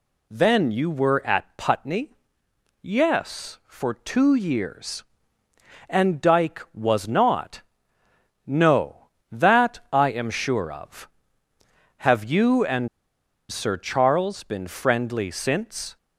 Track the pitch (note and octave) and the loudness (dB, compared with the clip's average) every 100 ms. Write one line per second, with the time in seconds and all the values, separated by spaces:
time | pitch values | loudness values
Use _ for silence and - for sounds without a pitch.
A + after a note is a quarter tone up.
0 | _ _ _ A2 F#3+ A#3 C#3 G#2+ E3 C#3+ | _ _ _ 2 4 4 2 0 -4 0
1 | C3+ C3+ A#2+ G2 - - - B2+ C3 F#3 | 0 0 2 0 -2 -6 0 0 0 -6
2 | D4+ _ _ _ _ _ _ _ - A3 | -6 _ _ _ _ _ _ _ -6 -2
3 | E4 - - - - - _ - B2+ A#2 | 0 0 -4 -14 -14 -18 _ -6 -6 -6
4 | - B3 C#4 C4+ F3+ B2 F2+ - - - | -4 0 2 2 0 -2 -4 -10 -12 -12
5 | _ _ _ _ _ _ _ - - F#3 | _ _ _ _ _ _ _ -20 -2 0
6 | F#3+ D3+ E3+ E3+ E3 - - G#2+ A2 G#2+ | 2 2 4 4 2 -6 -18 -4 0 0
7 | G2+ C#3 A#3+ A2 - - _ _ _ _ | 0 2 2 0 -6 -18 _ _ _ _
8 | _ _ _ _ - C#3+ E3 B2+ D2 - | _ _ _ _ -4 2 4 4 0 -12
9 | _ _ _ A#2 F3 A#3 A#3+ - _ C3+ | _ _ _ 0 4 4 2 -4 _ 0
10 | C#3 A2+ A#2 - - A#2+ E2 D2 - - | 2 -2 -6 -6 -2 -2 -4 -10 -16 -20
11 | - _ _ _ _ _ _ _ _ _ | -20 _ _ _ _ _ _ _ _ _
12 | C#3 A#2+ G#2+ E3+ A#3+ B3+ G#3 B2+ A#2+ _ | 2 2 0 0 2 2 0 -2 -4 _
13 | _ _ _ _ - - A2+ F#2+ - C3 | _ _ _ _ -16 -6 -4 -4 -4 2
14 | B2+ D#3+ F#3+ G3+ - G2+ F#2 - C3 A#2 | 4 2 -2 -8 -10 -10 -8 -2 0 0
15 | A#2+ A#2 F#2+ - - D#3+ A3+ - - - | -2 -4 -6 -4 -2 -2 -4 -12 -14 -16
16 | _ | _